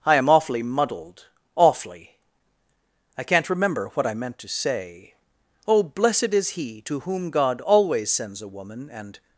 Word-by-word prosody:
I 155 0 +6
am 135 0 +2
awfully 155 -7 +4
muddled, 135 +5 -5 0.3
awfully. - - +2 1.1
I - - -6
can't 170 -1 +2
remember 185 +2 -2
what 140 -4 -1
I - - -4
meant 120 +2 -9
to - - -15
say. 85 -1 -6 0.5
Oh, 215 -1 +4
blessed 225 - 0
is 200 -2 +2
he 115 - -9
to 145 -2 -6
whom 180 -2 -6
God 135 -5 0
always 200 - +2
sends 100 -1 -3
a 105 - -13
woman 100 +8 -15
and... 105 -3 -15
145 Hz, 160 wpm, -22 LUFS, 110-185 Hz, 1.1 s, I